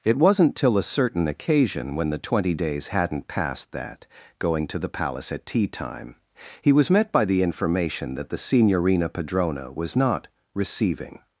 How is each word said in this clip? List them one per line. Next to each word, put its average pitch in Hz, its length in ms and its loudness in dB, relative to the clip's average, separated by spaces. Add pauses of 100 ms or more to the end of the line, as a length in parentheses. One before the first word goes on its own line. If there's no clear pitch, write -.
It 120 140 4
wasn't 175 380 6
till 120 220 2
a 95 60 2
certain 87 440 0
occasion 76 680 0
when 80 140 -2
the 76 80 -2
twenty 92 360 -2
days 73 340 -4
hadn't 87 400 -2
passed - 440 -6
that, 60 360 -12 (320)
going 80 280 -2
to 90 120 -6
the 82 100 -4
palace 67 420 -6
at 76 140 -8
tea 107 220 0
time, 60 480 -12 (460)
he 143 120 4
was 143 160 4
met 208 220 4
by 127 140 2
the 92 180 2
information 85 720 -2
that 73 140 -8
the 85 80 -6
signorina 92 720 2
padrona 78 640 -4
was 82 240 -6
not 120 320 0 (260)
"receiving." 98 680 -4 (220)